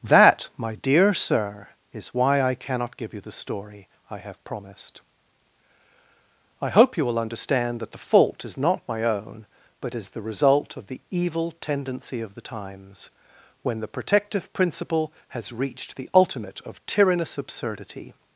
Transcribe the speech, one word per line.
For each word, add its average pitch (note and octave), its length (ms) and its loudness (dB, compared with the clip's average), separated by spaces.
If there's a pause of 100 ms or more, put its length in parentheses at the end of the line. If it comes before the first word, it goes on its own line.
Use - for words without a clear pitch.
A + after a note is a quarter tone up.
That, D#3+ 440 8 (100)
my A2+ 180 -4
dear E3 380 4
sir, G#2 540 -2 (260)
is - 200 -12
why C#3 280 4
I B2+ 140 2
cannot B2 400 -4
give - 180 -8
you A2 60 -8
the G2 140 -12
story G#2 560 -10 (200)
I G2+ 100 -10
have F#2+ 260 -14
promised. G2+ 560 -12 (1600)
I C3+ 80 -2
hope G#3 280 6
you D3 80 0
will A#2 140 -2
understand A#2+ 640 -2
that A2+ 100 -8
the - 80 -16
fault - 460 4
is G#2+ 120 -10
not E3 300 0
my A2+ 160 -4
own, A2 420 -2 (360)
but B2 140 -6
is A2+ 160 -6
the A#2 100 -8
result C3+ 560 2
of G#2 100 -14
the C3 140 -10 (100)
evil E3+ 480 -2
tendency C3 640 -4
of G2+ 140 -10
the A#2 60 -12
times, G2 720 -12 (520)
when A2+ 180 -2
the G#2+ 80 -6
protective - 640 -2
principle D#3+ 580 -2 (180)
has - 220 -8
reached B2 460 -8
the - 180 -10
ultimate C3+ 500 2
of - 220 -14
tyrannous F3+ 540 2
absurdity. - 800 -8 (180)